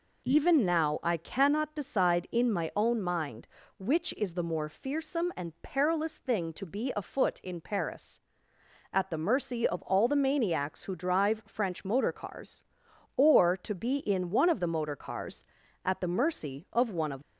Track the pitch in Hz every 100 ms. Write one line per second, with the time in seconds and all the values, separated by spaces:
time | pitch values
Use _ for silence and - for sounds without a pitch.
0 | _ _ 247 285 311 320 185 175 151 151
1 | 165 170 - - 285 302 311 - 277 208
2 | 180 175 - 233 247 190 165 - 226 233
3 | 180 175 147 113 - - - _ 190 320
4 | - - 190 170 170 160 151 - 262 302
5 | - 339 349 - 170 - - 269 302 320
6 | 311 - - 214 165 156 170 196 254 -
7 | - 269 202 - 185 175 - 202 143 -
8 | - - _ _ _ _ _ - _ 190
9 | 185 156 165 262 - 240 240 180 - 190
10 | 233 285 269 285 208 156 143 - - 180
11 | 180 185 202 220 - - 190 180 185 240
12 | 208 - - - - - _ _ _ _
13 | _ - 294 254 175 185 - 185 233 277
14 | - 190 175 208 349 240 170 160 151 143
15 | - 117 90 - - _ _ _ - 185
16 | 175 180 311 - 147 135 - 226 240 175
17 | 151 139 -